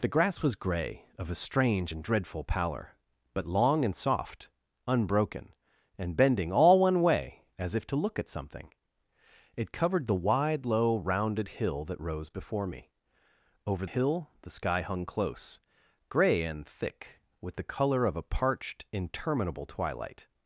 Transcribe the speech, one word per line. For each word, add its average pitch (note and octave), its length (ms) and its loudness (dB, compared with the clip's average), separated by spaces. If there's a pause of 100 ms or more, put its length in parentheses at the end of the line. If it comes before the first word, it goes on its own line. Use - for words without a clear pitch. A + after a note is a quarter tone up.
The A#2 140 0
grass F3 260 2
was C3+ 140 2
gray, E2+ 500 -2 (140)
of E2 100 -6
a F2 60 -2
strange G#2 580 0
and D#2+ 140 -8
dreadful G2 400 -2
pallor, E2+ 500 -2 (400)
but E2+ 140 -2
long B2+ 360 4
and G2 120 0
soft. - 500 -2 (400)
Unbroken, G#2 640 2 (460)
and F2 180 -4
bending G#2+ 340 4
all E3 280 8
one F#3 240 4
way, - 400 0 (160)
as F2+ 160 -2
if A2+ 100 0
to C3+ 120 -4
look F#3+ 220 -2
at - 100 -6
something, - 440 -12 (800)
it A2+ 160 -6
covered E3+ 360 0
the G#2+ 80 2
wide, C3 500 0
low, A2+ 320 2
rounded G2 520 0
hill D#2 360 -2
that F2 160 -6
rose D#2 300 -4
before G2+ 340 -6
me. - 240 -8 (800)
Over G2 180 -2
hill C#3+ 440 -2 (140)
the - 80 -10
sky F2+ 320 -2
hung F2+ 200 -4
close, - 560 -4 (500)
gray D#3+ 340 2
and D#2 240 -6
thick, - 540 -10 (200)
with F2+ 140 -8
the - 80 -6
color C3+ 420 0
of E2+ 120 0
a E2 60 -6
parched - 680 -4
interminable F#2 760 -2
twilight. B1+ 600 -6 (200)